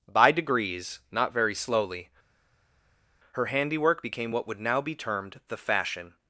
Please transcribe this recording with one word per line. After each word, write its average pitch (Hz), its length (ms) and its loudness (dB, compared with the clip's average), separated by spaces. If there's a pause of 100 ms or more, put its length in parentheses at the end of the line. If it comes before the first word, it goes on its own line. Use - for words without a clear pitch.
By 113 240 8
degrees, 120 680 -2 (120)
not 120 200 0
very 113 240 0
slowly, 95 540 -2 (1200)
her 123 120 0
handiwork 151 580 0
became 117 320 -6
what 117 160 -4
would 107 120 -8
now 117 200 0
be 151 160 -8
termed 98 520 -6
the 113 100 -8
fashion. 90 580 -4 (140)